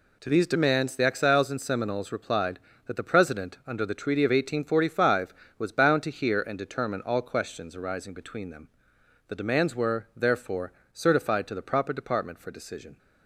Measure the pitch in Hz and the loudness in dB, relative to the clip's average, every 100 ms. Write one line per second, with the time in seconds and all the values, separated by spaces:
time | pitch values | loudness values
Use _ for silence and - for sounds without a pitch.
0 | _ _ 127 156 175 175 147 131 131 - | _ _ 2 2 4 2 4 2 0 0
1 | 127 - 143 139 135 139 - 123 107 101 | 0 2 4 4 4 -4 -2 -2 0 -4
2 | 98 110 - 113 92 92 _ _ - - | -6 -10 -2 0 0 -6 _ _ -10 -8
3 | 110 170 180 113 90 - - 113 104 101 | 2 4 4 0 -6 -10 -10 -6 -4 -4
4 | - 143 139 135 131 151 147 160 160 175 | -2 2 4 2 2 -6 0 0 0 2
5 | 170 98 92 - - _ 107 - 139 156 | 4 4 -2 -12 -20 _ -4 4 4 4
6 | 151 - 127 104 107 98 95 - 117 98 | 0 -2 0 0 -2 -8 -8 -4 -4 -4
7 | 110 123 123 123 101 - 82 90 92 92 | -2 -2 0 -4 -4 -10 -14 -8 -6 -6
8 | 98 87 - 113 92 76 80 _ _ _ | -8 -14 -12 -10 -10 -12 -20 _ _ _
9 | _ _ _ 87 104 135 170 120 113 113 | _ _ _ -6 0 0 0 0 -2 -2
10 | - - 120 120 - 92 90 _ _ - | -6 -2 0 0 -2 -6 -6 _ _ 0
11 | 170 151 - 104 101 95 - 135 135 143 | 2 4 2 -2 -2 -10 -2 -2 -2 -6
12 | - 120 87 85 - 85 - 90 80 69 | -2 -4 -4 -12 -14 -16 -14 -14 -14 -20
13 | _ _ | _ _